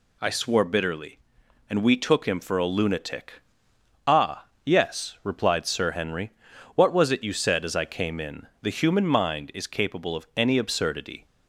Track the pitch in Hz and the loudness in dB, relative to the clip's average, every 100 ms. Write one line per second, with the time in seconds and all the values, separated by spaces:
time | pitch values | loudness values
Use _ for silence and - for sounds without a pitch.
0 | _ _ 107 - - 113 90 104 92 80 | _ _ -6 -4 2 2 4 0 0 -4
1 | 76 - _ _ _ _ _ 104 113 123 | -12 -18 _ _ _ _ _ 0 2 2
2 | - 151 - 90 - 92 90 92 107 90 | 4 2 2 -4 -2 0 0 2 0 0
3 | - - - - _ _ _ _ _ _ | -4 -12 -12 -20 _ _ _ _ _ _
4 | - 151 95 71 - _ - 170 92 - | 4 4 4 -4 -16 _ 2 2 2 -6
5 | - - 101 87 101 85 - - 87 82 | -12 -8 -8 0 2 2 -2 -2 -2 -2
6 | 80 80 104 _ - - - - 185 180 | -6 -6 -8 _ -20 -20 -4 2 4 4
7 | 143 131 107 95 - 82 82 82 80 - | 2 0 -2 -2 0 0 -2 -4 -4 -4
8 | 85 82 76 76 - _ 107 - 160 190 | -4 -4 -8 -12 -18 _ -6 0 2 2
9 | 185 127 87 76 71 98 - - 101 92 | 2 2 0 -4 -8 -10 -8 -4 -4 -4
10 | 85 82 - - 120 131 113 - 85 73 | -6 -6 -6 -2 2 2 -2 -2 -2 -4
11 | 69 - _ _ | -12 -16 _ _